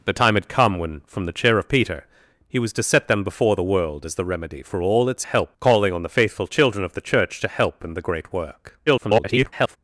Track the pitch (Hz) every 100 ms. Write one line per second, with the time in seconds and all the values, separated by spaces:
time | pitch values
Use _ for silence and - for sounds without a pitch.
0 | - - 120 104 - - 117 90 82 76
1 | _ - 87 - 120 110 - 135 107 76
2 | _ _ _ _ _ 127 117 - 110 151
3 | - 104 98 - 113 98 92 95 82 73
4 | 80 - 90 87 82 71 - 92 90 113
5 | 123 127 - 120 90 _ 127 110 101 87
6 | 85 - 110 - 92 - 135 101 90 -
7 | - 127 90 - 104 - 101 - 85 82
8 | 90 82 - 92 80 - - _ - 131
9 | 110 110 117 127 131 - 131 _